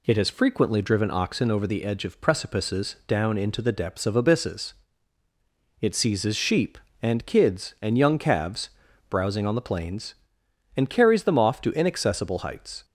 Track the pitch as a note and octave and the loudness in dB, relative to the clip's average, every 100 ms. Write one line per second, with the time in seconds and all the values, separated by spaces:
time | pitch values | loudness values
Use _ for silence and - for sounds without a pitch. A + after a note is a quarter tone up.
0 | - G#2+ G2 - E3+ - B2 G#2+ F#2+ A2 | 2 2 0 2 0 2 2 2 2 0
1 | G#2 F#2 F#2 - A#2+ G#2 G2+ G#2 G#2 G2 | 2 -2 -4 -2 -2 0 -2 -4 -4 -6
2 | F#2 - - D#3 - G2 - F#2+ G2+ - | -8 -4 -2 -2 -4 -6 -4 -4 -6 -12
3 | - G#2+ A2 G#2+ G2+ - A#2 G#2 F2 - | -2 0 0 0 -2 -2 -2 -2 -6 -4
4 | A2+ A2 C3 E3 - F#2 - _ _ _ | -2 2 2 2 0 -8 -14 _ _ _
5 | _ _ _ _ _ _ _ _ G#2+ - | _ _ _ _ _ _ _ _ -4 0
6 | A#2 G2 G#2 G#2+ - G#3+ G#2 - _ _ | 0 0 -2 -2 0 0 0 -8 _ _
7 | A2+ A#2 - A3+ C#3 F#2 - _ G#2+ A#2+ | -2 -2 2 4 4 2 -12 _ -2 2
8 | C#3+ D#3 D#3 F#2 E2 A2+ - _ _ _ | 4 2 2 0 0 -8 -12 _ _ _
9 | _ G2 F#2+ G2+ G#2 A2+ - F#2 E2 G2+ | _ -2 0 -2 -2 -2 -4 -6 -4 -8
10 | - - _ _ _ _ _ - C3+ - | -10 -18 _ _ _ _ _ -4 -2 4
11 | A3+ A3 G3+ C#3+ A2 B2+ A#2+ - F3 - | 6 6 4 4 4 2 -2 0 0 0
12 | A2 G2 G2 F2+ D#2 B1+ - - _ | -2 -2 -4 -4 -6 -10 -14 -18 _